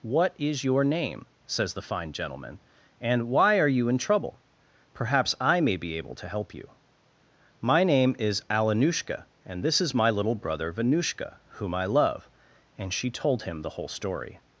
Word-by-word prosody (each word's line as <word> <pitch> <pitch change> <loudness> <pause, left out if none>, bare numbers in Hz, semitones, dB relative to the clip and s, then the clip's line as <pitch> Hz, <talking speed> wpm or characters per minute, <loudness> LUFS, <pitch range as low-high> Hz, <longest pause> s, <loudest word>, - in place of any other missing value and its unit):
"What 160 +11 +1
is 145 -2 -2
your 135 +1 +3
name," 150 +2 -1 0.2
says - - -1
the - - -8
fine 85 -3 -6
gentleman, 70 -5 -8 0.4
"and 120 0 0
why 205 +10 +6
are 150 - +5
you 125 -4 +2
in 125 +1 +3
trouble? 205 +11 0 0.5
Perhaps - - +1
I 175 0 +4
may 135 - +2
be 85 -2 -6
able 80 - -9
to - - -11
help 105 0 -6
you." - - -15 0.9
"My 155 +10 +5
name 130 -7 +4
is 105 -2 0
Alenoushka, 110 +9 +1 0.2
and 90 -1 -8
this 155 - +4
is 170 -7 0
my 115 -2 +4
little 110 +1 0
brother 80 -4 -4
Vanoushka, 135 - -1 0.2
whom - - -5
I 95 +1 -1
love." - - +1 0.5
And 95 -1 -6
she 125 - -1
told 125 -1 -1
him 80 -2 -7
the 80 0 -7
whole - - -8
story. - - -7
120 Hz, 175 wpm, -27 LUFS, 95-145 Hz, 0.9 s, why